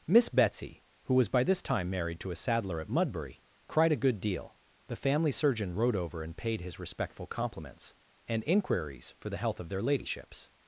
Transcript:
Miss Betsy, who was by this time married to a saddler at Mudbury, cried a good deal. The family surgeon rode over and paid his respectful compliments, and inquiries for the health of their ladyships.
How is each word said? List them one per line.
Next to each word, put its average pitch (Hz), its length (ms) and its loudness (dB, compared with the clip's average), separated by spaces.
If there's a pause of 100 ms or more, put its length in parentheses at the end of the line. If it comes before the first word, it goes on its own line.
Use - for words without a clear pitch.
Miss 226 220 8
Betsy, - 540 2 (200)
who - 100 0
was 127 160 6
by 127 140 2
this 175 180 2
time 92 280 0
married 85 320 -2
to 95 100 -4
a 85 40 -4
saddler 98 460 0
at 80 80 -8
Mudbury, 101 520 -2 (260)
cried 160 240 4
a 156 40 4
good 117 240 2
deal. 92 380 -2 (300)
The - 80 -6
family 147 360 2
surgeon 110 440 0
rode 117 200 2
over 85 280 -2
and 82 140 -8
paid 113 240 -2
his 87 180 -8
respectful 92 480 -6
compliments, - 680 -6 (320)
and 113 180 -2
inquiries 90 760 0
for 110 100 -8
the 92 80 -4
health 107 220 -2
of 85 100 -8
their 95 120 -2
ladyships. - 680 -4 (180)